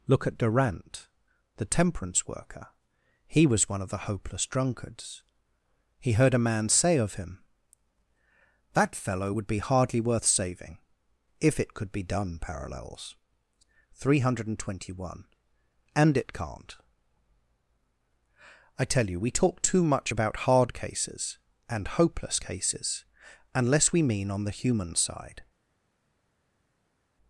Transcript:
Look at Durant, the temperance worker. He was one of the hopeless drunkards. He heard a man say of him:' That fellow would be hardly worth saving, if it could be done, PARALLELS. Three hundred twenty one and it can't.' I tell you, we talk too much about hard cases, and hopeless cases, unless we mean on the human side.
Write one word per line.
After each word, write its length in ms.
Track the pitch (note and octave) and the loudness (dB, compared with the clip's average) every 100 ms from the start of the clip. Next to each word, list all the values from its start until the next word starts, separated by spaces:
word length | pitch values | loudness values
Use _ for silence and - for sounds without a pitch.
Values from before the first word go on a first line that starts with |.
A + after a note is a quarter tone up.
| - | 4
Look 180 | C3+ | 2
at 120 | B2 - | 2 0
Durant, 720 | A#2 A#2 C3 E2 - - - _ _ _ _ - | 2 2 0 -2 -12 -20 -20 _ _ _ _ -10
the 80 | |
temperance 640 | G#2+ - F3 E3 F#2 F#2 - | 2 4 4 0 -4 -4 -4
worker. 420 | - - - - _ _ _ _ _ _ | -12 -12 -16 -16 _ _ _ _ _ _
He 180 | D3 | 4
was 240 | D#3+ A2 - | 6 4 0
one 120 | G2 | -2
of 80 | F#2+ | -6
the 200 | G2 - | -6 -6
hopeless 360 | G2 - F2+ | -6 -6 -6
drunkards. 800 | - C3 C3 A#2 - A2+ - - _ _ _ _ _ _ _ _ | -4 -2 -2 -4 -12 -14 -16 -18 _ _ _ _ _ _ _ _
He 140 | B2+ | 0
heard 200 | G#2+ C3 | 4 4
a 140 | B2 A#2 | 4 2
man 220 | A2 G#2+ | 0 2
say 280 | - F3 D#3+ | 4 4 2
of 160 | G#2 | 0
him:' 300 | - F2 F#2 _ _ _ _ _ _ _ _ _ _ _ _ _ | -4 -12 -14 _ _ _ _ _ _ _ _ _ _ _ _ _
That 220 | - G3+ | 0 0
fellow 360 | - - F#2 G2 | -2 -4 -2 -2
would 180 | G#2 G2 | -4 -2
be 120 | G#2+ | -4
hardly 400 | - C3 B2+ A#2 | 2 2 2 0
worth 240 | A2+ A#2 | 0 0
saving, 560 | - - F#2 F#2 - D#2+ _ _ _ _ _ _ | 0 0 -2 -8 -16 -18 _ _ _ _ _ _
if 180 | D#3 - | 0 2
it 140 | - | -4
could 180 | - G2+ | -6 -8
be 120 | G#2+ | -8
done, 360 | F2+ F#2+ G2 E2 | -4 -4 -4 -6
PARALLELS. 760 | - - C2+ C2 A1+ - - - _ _ _ _ _ _ _ | -8 -8 -10 -10 -12 -16 -18 -18 _ _ _ _ _ _ _
Three 260 | - C3 D3 | -4 2 4
hundred 380 | B2+ A#2+ G#2+ A2 | 4 0 -4 -6
twenty 460 | - F#2 - F#2 | -6 -8 -10 -10
one 220 | F2 F2+ - _ _ _ _ _ _ | -10 -12 -20 _ _ _ _ _ _
and 220 | - D#3 C3 | 4 4 4
it 140 | - | -2
can't.' 460 | - D#2 - - - _ _ _ _ _ _ _ _ _ _ _ _ _ _ _ _ - - _ - | -10 -10 -12 -20 -20 _ _ _ _ _ _ _ _ _ _ _ _ _ _ _ _ -20 -20 _ -4
I 40 | |
tell 240 | C3 C3+ G#2 | 2 2 2
you, 100 | F2 | -2
we 120 | A#2+ | -2
talk 300 | - F#3 - | 2 2 2
too 220 | - F#3 | 2 4
much 300 | E3 C3+ - | 4 2 0
about 340 | A2+ A2 - | -2 -2 0
hard 300 | - B2+ B2 | 4 4 4
cases, 640 | - G#2 - - - - - _ _ - | -2 -10 -6 -8 -8 -10 -12 _ _ -8
and 160 | A2+ F#2 | -6 -4
hopeless 520 | - E3+ - G2+ - | 2 2 2 -6 -6
cases, 680 | - F#2 - - - - _ _ - - _ | -6 -6 -4 -4 -6 -8 _ _ -20 -20 _
unless 380 | C3+ A#2+ D3 - | 0 2 4 4
we 100 | F3 | 4
mean 300 | D3 G#2 G2 | 2 0 -2
on 100 | G2 | -2
the 80 | G#2 | -4
human 460 | - B2+ A2+ F2 - | -2 0 0 0 -2
side. 480 | - - - - - _ _ _ _ _ _ _ _ _ _ _ _ _ _ _ _ _ | -4 -6 -16 -18 -20 _ _ _ _ _ _ _ _ _ _ _ _ _ _ _ _ _